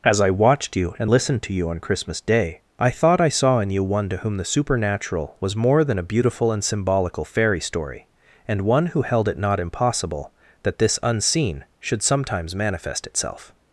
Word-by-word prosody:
As 105 - +5
I 100 -2 +5
watched 110 +9 +3
you 90 -2 -2
and 110 -1 -1
listened 125 0 +3
to 100 - -6
you 90 -3 -2
on 85 0 -6
Christmas - - -4
Day, 110 -7 0 0.2
I 120 - +4
thought 160 +8 +4
I 170 - +5
saw 130 -3 +4
in 100 -3 -2
you 95 0 -1
one 100 +1 -1
to 95 - -3
whom 105 +1 -4
the 90 - -5
supernatural 120 -8 -1
was 95 +2 -3
more 130 +7 +4
than 125 -10 -1
a - - -3
beautiful 115 +3 +1
and 105 -2 -4
symbolical 95 -6 -1
fairy 110 -5 +1
story, - - -6 0.4
and 105 -2 -2
one 125 - +3
who 155 -4 -1
held 120 -4 0
it - - -1
not 100 0 0
impossible 115 +8 -2 0.3
that - - -3
this 110 - +3
unseen 110 - +1 0.2
should 120 - -3
sometimes 100 -11 0
manifest 105 0 -4
itself. - - -4
105 Hz, 195 wpm, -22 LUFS, 95-125 Hz, 0.4 s, As